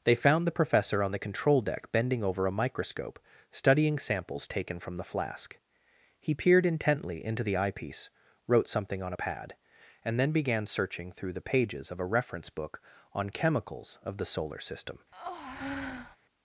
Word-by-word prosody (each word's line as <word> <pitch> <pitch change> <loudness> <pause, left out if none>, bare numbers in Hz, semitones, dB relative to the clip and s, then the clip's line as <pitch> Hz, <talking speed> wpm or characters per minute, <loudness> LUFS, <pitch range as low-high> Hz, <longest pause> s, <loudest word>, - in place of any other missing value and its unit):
They 120 - +7
found 150 +8 +5
the - - +3
professor 150 - +3
on 100 - 0
the 100 - -3
control 135 +8 +3
deck 105 - -5
bending 120 0 +2
over 95 0 +1
a 95 - +1
microscope, 115 +6 -3 0.3
studying 150 +2 +5
samples 90 - -2
taken 85 -1 -4
from 90 0 -8
the 90 - -6
flask. - - -5 0.6
He 155 - -1
peered 180 +4 +7
intently 150 - +1
into 110 +2 -2
the 100 -4 0
eyepiece, 100 +1 -3 0.4
wrote 120 -1 +5
something 100 -3 -2
on 90 0 -5
a 90 - -5
pad, - - -5 0.5
and 115 +2 0
then 135 +4 +4
began 125 -9 +2
searching 90 -2 -2
through 90 +1 -7
the - - -8
pages 130 -3 0
of 90 +1 -9
a 90 - -1
reference 105 -5 -1
book 75 -1 -9 0.3
on 100 0 -2
chemicals 160 +9 -1
of - - -7
the - - -3
solar - - -3
system. - - -5
110 Hz, 170 wpm, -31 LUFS, 95-140 Hz, 0.6 s, They